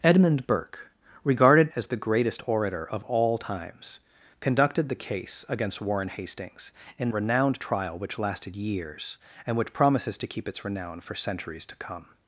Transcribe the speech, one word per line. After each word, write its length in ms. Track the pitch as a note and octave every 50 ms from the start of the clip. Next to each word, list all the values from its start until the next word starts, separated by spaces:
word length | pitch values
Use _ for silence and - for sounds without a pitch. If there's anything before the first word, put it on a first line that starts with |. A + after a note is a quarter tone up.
| -
Edmund 440 | E3 E3+ F#3+ F#3 E3+ D3+ C3 A#2+
Burke, 420 | - A2+ E2+ D#2+ - - - - - _ _ _ - - - _
regarded 460 | C#3+ C3 B2 C3 B2+ D3 D#3+ D#3+ D#3 -
as 120 | B2 A2 -
the 100 | B2+ G#2+
greatest 500 | - A2 A2 A#2 A#2+ A#2 - - - -
orator 400 | A2+ G#2+ G#2+ G2 F2+ E2 D#2+ -
of 160 | - G2+ -
all 320 | - B2+ A#2 A#2 A2+ A#2
times, 640 | A2 - - G2+ F2+ E2+ F2 - - - - - - _ _ _ _ _ - _ _
conducted 480 | - C#3 B2+ A#2+ C#3+ C#3+ - - D3+ C3
the 60 | A#2+
case 500 | - - - G#2+ F#2 F2+ - - - - -
against 320 | C3 A2 A2+ G2+ - -
Warren 260 | G#2+ G2+ G2+ G2 F#2+ F#2+
Hastings 640 | - - F#2+ F2+ - - F#2+ - _ - - - _ - - - -
in 140 | - B2 A#2+ A2
renowned 460 | G#2 G#2 A2 A#2+ B2+ C3+ C#3 B2+ -
trial 360 | - - A#2 G2 F#2+ F2 E2 F2
which 180 | G2 F#2 -
lasted 380 | - G#2+ G2+ F#2+ - - F#2+ F2+
years, 640 | G2+ G#2 G#2+ G#2 F#2 E2 D2+ D2 - - - - _ _ - - - -
and 100 | - A#2
which 160 | A2+ A2 -
promises 460 | - - D3 C#3 C#3 B2 - A#2 G2+
to 80 | - -
keep 240 | - - A2 G2+ G#2
its 160 | - - -
renown 340 | G2+ G2+ G2 F2+ F2 E2 F2
for 140 | - - F#2
centuries 540 | - - A2 F#2+ E2 - E2 D#2+ D#2+ -
to 80 | - -
come. 320 | _ - - F2+ E2+ D#2+ - _ _ _